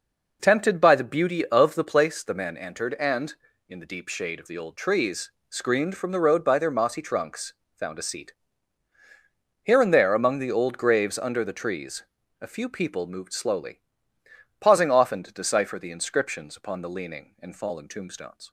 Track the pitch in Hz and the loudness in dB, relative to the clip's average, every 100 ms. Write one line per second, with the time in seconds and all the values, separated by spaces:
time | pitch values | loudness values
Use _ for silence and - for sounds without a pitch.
0 | _ _ _ _ - 214 208 175 165 139 | _ _ _ _ 4 4 2 6 6 6
1 | 123 143 175 175 - 117 147 165 156 147 | 4 -2 -2 -2 2 6 6 4 2 2
2 | 156 - - 95 87 80 90 87 120 135 | 2 -2 -8 -6 -6 -8 -14 -8 -8 -4
3 | 147 123 151 - _ _ _ 92 82 92 | -2 -2 -6 -12 _ _ _ -16 -12 -12
4 | - - 87 82 - 85 80 - - 202 | -10 -8 -6 -8 -10 -10 -10 -8 -2 0
5 | 110 82 - _ _ - - 127 165 185 | 0 -4 -12 _ _ -8 -2 0 -2 -6
6 | 180 185 156 139 - 139 160 123 117 - | -6 0 2 4 2 2 2 0 -2 -4
7 | - 107 80 - - _ _ _ 82 80 | -4 -4 -4 -10 -14 _ _ _ -10 -8
8 | - 80 - _ _ _ _ _ _ _ | -10 -10 -16 _ _ _ _ _ _ _
9 | _ - _ _ _ _ - 254 220 156 | _ -20 _ _ _ _ 2 4 6 6
10 | 95 107 123 139 131 107 127 120 120 113 | 6 4 2 0 -2 0 0 0 2 4
11 | 104 - 123 120 98 - 117 85 67 - | 2 -4 -4 -4 -4 -6 -6 -6 -8 -14
12 | _ _ _ _ - - 247 - 170 - | _ _ _ _ -14 -8 -10 -4 -4 -4
13 | 87 92 92 - 120 95 65 - _ _ | -8 -10 -10 -6 -2 -2 -6 -18 _ _
14 | _ _ _ - _ _ 208 185 165 127 | _ _ _ -20 _ _ 6 6 8 6
15 | 123 101 87 - 95 110 101 95 90 85 | 4 0 -10 -8 0 0 0 -6 -12 -10
16 | - 143 - - 76 - - 92 87 90 | -2 -2 -2 -8 -12 -14 -10 -8 -8 -8
17 | 87 76 73 _ 90 90 104 82 76 107 | -10 -12 -16 _ -18 -10 -8 -8 -10 -14
18 | 92 - 69 - - | -12 -14 -18 -18 -20